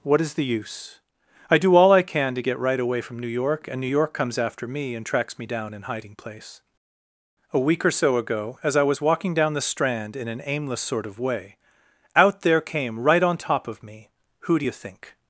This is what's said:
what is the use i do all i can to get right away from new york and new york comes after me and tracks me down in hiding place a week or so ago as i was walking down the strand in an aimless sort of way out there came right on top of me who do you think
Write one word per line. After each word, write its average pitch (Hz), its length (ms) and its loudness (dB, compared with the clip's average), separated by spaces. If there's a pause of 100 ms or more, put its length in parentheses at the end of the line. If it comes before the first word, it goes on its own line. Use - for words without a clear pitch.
what 147 180 4
is 156 120 -4
the 147 120 -2
use - 540 -6 (520)
i 160 80 6
do 185 160 6
all 185 160 10
i 190 100 8
can 143 320 -2
to 123 80 -4
get 123 160 -2
right 131 220 0
away 123 220 -2
from 117 200 -10
new 120 80 -6
york 131 400 -2
and 131 140 -6
new 131 60 -4
york 147 280 0
comes 123 240 -2
after 117 300 -4
me 135 260 -6
and 113 100 -8
tracks - 360 -2
me 120 60 -8
down 107 280 -6
in 101 80 -14
hiding 107 320 -10
place - 460 -16 (920)
a 147 60 2
week 160 260 2
or 180 60 6
so 139 260 2
ago 113 460 -4
as 143 140 -2
i 143 80 4
was 143 180 0
walking 165 320 0
down 156 200 2
the 143 80 -2
strand 117 540 -4
in 120 120 -6
an 117 160 -8
aimless 143 380 -6
sort 110 240 -6
of 101 120 -12
way 110 380 -6 (580)
out 196 280 4
there 165 180 4
came 127 400 -6
right 165 240 4
on 175 140 2
top - 280 -2
of 113 160 -10
me 107 280 -20 (320)
who 165 160 2
do 143 80 -2
you 120 80 -2
think - 440 -16 (140)